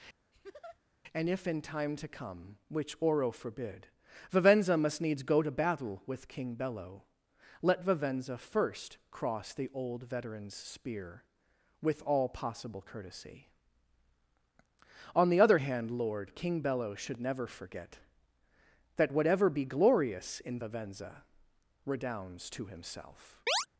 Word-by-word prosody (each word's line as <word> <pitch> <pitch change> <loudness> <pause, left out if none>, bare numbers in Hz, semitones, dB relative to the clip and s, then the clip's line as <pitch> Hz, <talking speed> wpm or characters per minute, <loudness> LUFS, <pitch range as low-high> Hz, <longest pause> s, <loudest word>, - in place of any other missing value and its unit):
And 160 +1 -1
if 185 0 -2
in 160 -3 -1
time 150 -1 -4
to 155 +2 -9
come, 95 - -13
which 150 -1 -4
Oro 150 -6 +3
forbid, - - -10 0.4
Vivenza 190 -2 +8
must 150 +1 +1
needs 150 -4 -1
go 150 +3 +5
to 155 -1 -2
battle 135 - -1
with 130 -1 -8
King 125 -3 -7
Bello, 110 -7 -7 0.6
let 180 +1 +3
Vivenza 135 -8 0
first 125 - -2
cross 110 -4 -4
the 135 -3 -5
old 125 -2 -6
veteran's 115 -5 -8
spear 100 -9 -10 0.6
with 155 -1 0
all 140 -3 +3
possible 115 -4 -8
courtesy. 95 -1 -14 1.7
On 175 +1 +7
the 175 +1 +5
other 215 -4 +10
hand, 125 -5 -3
lord, 105 -5 -4
King 175 -1 -2
Bello 125 -7 -1
should 125 +4 -7
never 125 -1 -3
forget, - - -13 1.0
that 155 -4 +4
whatever 170 +7 +5
be 145 -4 -2
glorious 130 +1 +3
in 125 -1 -7
Vivenza, 110 -4 -10 0.6
redounds 115 -10 -5
to - - -8
himself. - - -14
130 Hz, 125 wpm, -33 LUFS, 115-155 Hz, 1.7 s, other